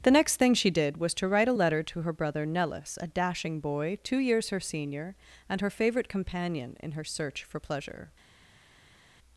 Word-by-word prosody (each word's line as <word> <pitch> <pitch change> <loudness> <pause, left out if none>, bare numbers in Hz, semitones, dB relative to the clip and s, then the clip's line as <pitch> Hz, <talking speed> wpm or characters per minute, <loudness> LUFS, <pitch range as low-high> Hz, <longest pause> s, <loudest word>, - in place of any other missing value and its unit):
The 255 - +8
next 300 +2 +7
thing 250 -2 +7
she 205 -2 +5
did 155 -3 +1
was 170 -1 0
to 190 - 0
write 205 +4 +5
a 255 - +5
letter 165 -8 +3
to 170 +2 -7
her 165 0 -2
brother 150 -1 -2
Nellis, 160 -2 -2
a 175 - -5
dashing 165 -2 -2
boy 150 +6 -3
two 260 - -1
years 230 -4 +3
her 195 -2 -2
senior 155 +2 -6 0.4
and 195 0 -1
her 200 0 0
favorite 230 +3 +1
companion 175 -8 -5
in 160 - -9
her 155 0 -7
search 150 -4 -5
for 155 - -9
pleasure. 150 -2 -8
170 Hz, 190 wpm, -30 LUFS, 155-205 Hz, 0.4 s, The